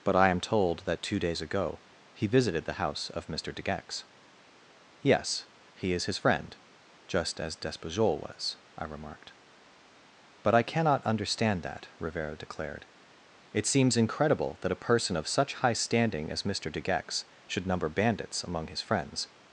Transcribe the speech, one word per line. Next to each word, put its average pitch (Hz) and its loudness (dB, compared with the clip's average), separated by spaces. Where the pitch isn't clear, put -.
But 95 4
I 95 8
am 90 2
told 90 2
that 85 -2
two 101 -2
days 85 -2
ago 80 -2
he - -2
visited 101 4
the 76 -6
house 76 -4
of - -8
Mister - -6
De - -10
Gex." - -6
"Yes, - 2
he 92 -2
is 87 0
his 101 -4
friend, 87 0
just - 0
as 80 -6
Despujol 82 0
was," - -10
I - -8
remarked. 76 -12
"But 107 4
I 117 8
cannot 151 2
understand 107 0
that!" - -10
Rivero 80 -4
declared. 76 -10
"It 107 0
seems 131 4
incredible 110 2
that 92 0
a - -4
person 117 2
of 78 -2
such - 0
high 117 2
standing 104 0
as - -6
Mister 98 -4
De 80 -4
Gex - -2
should 92 -4
number 90 0
bandits 98 0
among 85 -6
his 78 -10
friends!" - -2